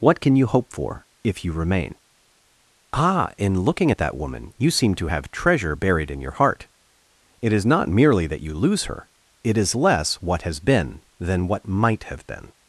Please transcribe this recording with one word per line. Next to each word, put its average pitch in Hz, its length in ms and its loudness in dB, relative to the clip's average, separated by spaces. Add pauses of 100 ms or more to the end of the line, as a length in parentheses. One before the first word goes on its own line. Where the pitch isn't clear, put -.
What 151 180 4
can 135 160 4
you 135 120 6
hope 127 260 0
for - 320 -8 (180)
if 101 220 -2
you 87 60 0
remain? 82 420 -2 (960)
Ah! 170 460 0
in 98 220 0
looking 147 320 2
at 113 80 2
that - 180 -2
woman 64 420 -10
you 151 140 2
seem 104 240 2
to 85 140 -4
have 76 240 -4
treasure 110 440 0
buried 80 380 0
in 69 80 -8
your 67 140 -10
heart. - 340 0 (760)
It 110 120 0
is 101 120 2
not 151 220 2
merely 104 400 4
that 73 160 -8
you 78 120 -8
lose 156 300 0
her, - 220 -10 (380)
it 110 120 0
is 104 160 0
less 123 440 0
what 85 260 -2
has 78 160 -6
been 78 420 0 (200)
than 90 260 0
what 98 220 -4
might 107 360 0
have - 220 -14
been. - 240 -14 (180)